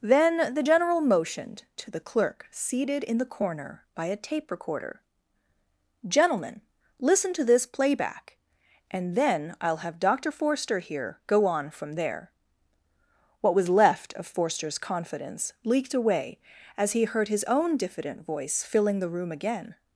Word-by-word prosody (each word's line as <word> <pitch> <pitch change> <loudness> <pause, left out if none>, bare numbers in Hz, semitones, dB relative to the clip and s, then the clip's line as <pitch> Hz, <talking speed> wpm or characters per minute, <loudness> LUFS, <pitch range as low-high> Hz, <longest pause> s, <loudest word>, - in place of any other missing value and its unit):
Then 310 +5 +4
the 300 - +1
general 335 +3 +4
motioned 165 - 0
to - - -11
the - - -6
clerk - - -2
seated 280 +2 -2
in 230 0 -1
the 255 - 0
corner 175 - -6
by 165 - -5
a 190 +4 -2
tape 305 +9 -6
recorder. - - -7 1.0
"Gentlemen, 245 - +3 0.4
listen 375 +7 +4
to 310 -5 -1
this 240 +1 +6
playback 275 +2 -2 0.5
and 180 -2 -5
then 175 - +1
I'll 165 -2 -2
have 170 -1 -8
Doctor 265 - +2
Forster 300 - -1
here 150 -5 -8
go 205 -1 +4
on 155 -4 -2
from 150 0 -11
there." 165 -2 -5 1.1
What - - +3
was 185 -2 +3
left 205 +3 +5
of - - -11
Forster's 165 -3 -2
confidence 175 -3 -6
leaked 260 +3 +1
away 235 -4 0 0.4
as 205 0 +1
he 230 -1 +3
heard 215 -1 -1
his 210 -1 +1
own 300 +7 +2
diffident 180 -7 -6
voice 150 -2 -2
filling 205 -2 +2
the 180 -2 -3
room 175 -1 -5
again. 210 +10 -6
215 Hz, 150 wpm, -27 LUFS, 175-285 Hz, 1.1 s, this